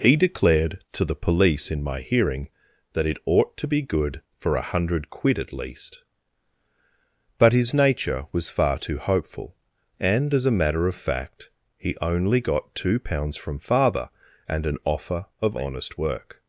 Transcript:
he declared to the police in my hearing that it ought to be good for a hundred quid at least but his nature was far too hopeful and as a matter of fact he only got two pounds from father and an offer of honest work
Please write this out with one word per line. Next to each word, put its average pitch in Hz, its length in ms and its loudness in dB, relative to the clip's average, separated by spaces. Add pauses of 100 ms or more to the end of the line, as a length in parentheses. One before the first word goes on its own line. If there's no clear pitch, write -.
he 127 140 6
declared 87 640 2 (140)
to 95 120 -2
the 78 80 -4
police 85 560 2
in 76 140 -2
my 69 180 -4
hearing 71 480 -2 (440)
that 80 120 0
it 78 220 -2
ought 90 300 2
to 143 100 -4
be 147 160 0
good 73 380 -4 (140)
for 80 200 0
a 64 80 -2
hundred 85 480 -2
quid 131 260 0
at - 160 -8
least 64 480 -12 (1400)
but 117 160 8
his 120 180 2
nature 127 600 2
was 85 180 -2
far 71 300 0
too - 180 -6
hopeful - 560 -2 (460)
and 127 340 0
as 131 140 2
a 131 40 4
matter 82 360 2
of 90 80 -2
fact - 560 -6 (260)
he - 240 -6
only 90 400 0
got - 320 -2
two - 240 -2
pounds 76 400 -4
from 73 220 -6
father 120 500 0 (380)
and 80 180 -2
an 76 200 0
offer 85 400 -2 (160)
of 107 160 0
honest 65 420 -6
work 76 520 -6